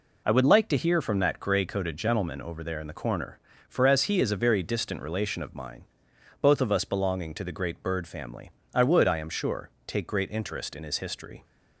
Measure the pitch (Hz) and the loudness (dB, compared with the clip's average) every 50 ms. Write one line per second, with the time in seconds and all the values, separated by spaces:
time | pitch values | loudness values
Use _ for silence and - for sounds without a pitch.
0 | _ _ _ _ _ - 110 127 127 143 190 220 214 _ 156 127 - 165 175 170 | _ _ _ _ _ 2 4 4 6 6 6 6 6 _ -2 0 2 2 2 2
1 | - - 104 98 95 85 - - - 98 98 98 95 - - 101 90 85 76 - | 2 0 0 2 2 0 -2 -2 0 2 2 2 2 0 -2 -2 -2 -2 -4 -2
2 | - 110 120 113 92 80 67 71 60 82 82 80 80 82 80 78 78 76 78 - | 0 0 2 2 0 -2 -4 -6 -8 -8 -8 -6 -6 -6 -6 -6 -6 -8 -10 -4
3 | - 117 104 87 71 - - _ _ _ - - _ _ - - 127 135 139 131 | -2 -2 0 -2 -2 -6 -10 _ _ _ -20 -20 _ _ 0 2 4 4 4 4
4 | - - 208 190 135 101 104 95 113 120 113 98 87 - 117 113 - - 90 - | 2 0 2 2 2 2 0 2 4 4 4 2 2 -2 -2 -4 -2 -4 -6 -6
5 | - 76 85 95 107 104 - 90 76 - - 69 65 60 58 58 - _ _ _ | -6 -4 -2 -2 -2 -2 -4 -6 -8 -8 -8 -10 -12 -10 -12 -16 -20 _ _ _
6 | _ _ _ _ _ - - _ - 143 147 - 135 104 101 90 - _ 104 98 | _ _ _ _ _ -20 -8 _ 4 4 4 4 2 0 2 0 0 _ -2 0
7 | 98 95 92 95 85 80 80 - 95 87 80 95 92 85 82 _ - 95 95 92 | 0 0 0 -2 -4 -6 -6 -6 -6 -6 -4 -4 -4 -4 -4 _ -4 -2 -2 -2
8 | 85 - - 82 67 60 58 52 50 - _ _ _ _ - 127 127 127 170 175 | -4 -6 -10 -10 -8 -8 -10 -12 -14 -16 _ _ _ _ 2 2 4 6 6 6
9 | 113 92 85 80 78 80 - - - 127 80 52 101 - _ _ _ - - 107 | 6 4 4 0 -2 -6 -6 -4 -2 -2 -2 -4 -6 -12 _ _ _ -4 -4 -4
10 | 90 - 107 98 95 - 104 110 107 - 80 69 - - - 73 78 76 - - | -2 0 -2 -2 -2 0 -2 -4 -4 -4 -6 -6 -8 -8 -10 -10 -8 -6 -6 -6
11 | 92 87 - - - - - - - _ _ _ _ _ _ _ | -6 -6 -8 -10 -10 -14 -14 -16 -18 _ _ _ _ _ _ _